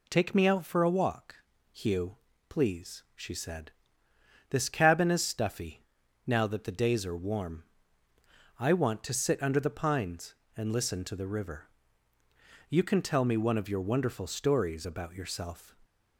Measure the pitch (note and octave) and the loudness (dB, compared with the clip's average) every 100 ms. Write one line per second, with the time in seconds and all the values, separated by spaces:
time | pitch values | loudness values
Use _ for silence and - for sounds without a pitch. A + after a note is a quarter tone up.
0 | _ E3+ F3 G3 F#3+ G3 D#3 F3 E3+ F#3 | _ 0 2 4 4 2 0 2 2 4
1 | D3 - - - _ _ _ - A2+ F#2 | 0 -2 -18 -20 _ _ _ -4 0 0
2 | F2 G2+ _ _ _ E3 A#2+ E2+ E2+ - | -2 -8 _ _ _ 0 0 0 -12 -18
3 | _ - - F2+ - D#2+ D#2 _ _ _ | _ -16 -10 -8 -8 -12 -14 _ _ _
4 | _ _ _ - _ C3+ - - D#3+ E3 | _ _ _ -20 _ -2 -2 6 6 8
5 | F3 F3 - - G#2 - E2+ - _ _ | 4 2 -2 -2 -4 -4 -12 -14 _ _
6 | _ _ - A#2 G#2+ G#2 - F2+ A#2+ A#2+ | _ _ 0 2 2 -2 -6 0 2 2
7 | F#2+ F2 F#2+ G#2+ F2 D#2+ - _ _ _ | -2 -6 -4 -4 -4 -10 -16 _ _ _
8 | _ _ _ - - - B2+ F3+ B2+ A2 | _ _ _ -20 -20 -2 2 4 2 0
9 | - B2+ - D#3 C#3 C#3 C#3 - D#3 D3 | -4 -2 0 0 2 2 0 -2 0 0
10 | F#2 E2+ - - _ - A2 A#2 - F#2 | -2 -8 -14 -20 _ -6 -2 0 -2 -4
11 | F#2 F#2 F#2+ G#2+ F2+ D2 - _ _ _ | -6 -6 -4 -4 -6 -10 -14 _ _ _
12 | _ _ _ _ - - _ D3+ F#3 F#3 | _ _ _ _ -20 -20 _ 0 4 0
13 | - C#3+ B2 A2+ A#2 A2 G2 G2 F#2 C3 | 2 2 2 2 2 0 0 -4 0 0
14 | B2+ - F#2 - C#3+ C#3 F2 D#2+ E2+ E2 | 0 -4 -8 -2 2 2 0 -4 -8 -8
15 | E2+ F#2 F2 - F2 F2 - _ - _ | -8 -10 -10 -8 -8 -10 -18 _ -20 _
16 | _ | _